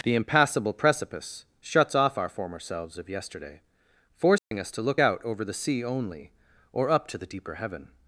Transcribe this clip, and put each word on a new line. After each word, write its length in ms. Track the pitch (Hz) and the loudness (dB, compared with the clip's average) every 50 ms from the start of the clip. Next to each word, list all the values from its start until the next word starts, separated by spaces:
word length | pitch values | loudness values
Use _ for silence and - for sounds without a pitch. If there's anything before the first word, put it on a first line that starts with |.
| - | 0
The 120 | 117 120 | 2 2
impassable 580 | 113 110 - 151 151 147 - - 143 104 107 101 | 2 0 4 6 6 6 6 2 0 0 -2 -2
precipice 720 | - - 151 147 - - - - 80 - - - - - _ _ _ | 4 4 4 4 2 -4 -8 -10 -12 -12 -12 -16 -16 -18 _ _ _
shuts 340 | - - - 160 147 - - | -14 2 4 4 4 4 4
off 240 | 139 139 135 - | 2 2 4 2
our 120 | 107 92 87 | 0 -4 -4
former 300 | - - 95 87 87 82 | -4 -6 -8 -8 -8 -10
selves 380 | - - 90 85 85 82 82 | -8 -8 -6 -6 -6 -8 -10
of 100 | 87 82 | -12 -10
yesterday, 540 | 90 95 98 90 - - 85 73 71 76 - _ _ _ _ _ _ _ _ _ _ _ | -6 -8 -8 -8 -10 -12 -12 -12 -12 -14 -18 _ _ _ _ _ _ _ _ _ _ _
forcing 440 | _ - 175 196 196 _ _ 110 101 | _ 4 4 4 4 _ _ -6 -6
us 120 | 92 - | -6 -6
to 100 | - - | -6 -4
look 180 | 113 131 135 | -2 0 4
out 260 | - 143 117 92 - - | 4 4 4 4 0 -4
over 180 | 117 110 101 | -6 -6 -4
the 100 | 107 95 | -6 -6
sea 300 | 98 - - - 143 120 | -6 -4 -2 -2 -2 -2
only, 480 | 120 120 127 135 120 98 85 73 71 - _ _ _ _ _ _ _ _ | -2 -4 -4 -4 -4 -4 -8 -10 -14 -18 _ _ _ _ _ _ _ _
or 180 | - - 131 135 | -4 -2 0 2
up 200 | 160 147 - - | 2 0 0 -4
to 100 | - 101 | -10 -10
the 80 | 92 | -10
deeper 280 | - - 95 _ 85 78 | -8 -10 -10 _ -10 -8
heaven. 340 | - 110 107 90 76 69 65 _ _ _ | -8 -8 -8 -8 -10 -14 -18 _ _ _